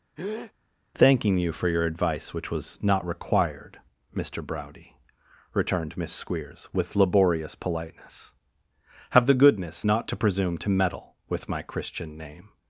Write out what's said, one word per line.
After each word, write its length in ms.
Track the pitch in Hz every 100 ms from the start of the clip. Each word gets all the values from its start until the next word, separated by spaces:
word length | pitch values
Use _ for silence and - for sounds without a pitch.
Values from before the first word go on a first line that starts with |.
| _ - 190 220 233 _ _ _ _ -
'Thanking 380 | 131 131 110 92
you 160 | 87
for 160 | - 90
your 160 | 82
advice 480 | 82 80 85 76 -
which 180 | 85 -
was 300 | 82 71 -
not 240 | 101 95
required, 760 | 87 82 - 104 82 - - - _ _ _
Mister 300 | 95 87 -
Browdie,' 520 | 73 78 73 78 - _ _ _ _ _ _
returned 460 | 101 90 90 80 -
Miss 160 | 85
Squeers, 560 | - - 85 73 78 -
with 240 | 95 -
laborious 600 | 101 95 98 92 82 78
politeness, 800 | - 90 82 82 - - - - _ _ _ _ _ _ - -
'have 140 | 123
the 160 | 120 131
goodness 460 | 143 104 85 -
not 240 | 107 110 -
to 80 | -
presume 420 | 107 92 92 85
to 100 | 104
meddle 460 | 95 92 73 - _ _
with 200 | 85 -
my 140 | 78
Christian 540 | - 82 - - 80 78
name. 340 | 76 82 104 _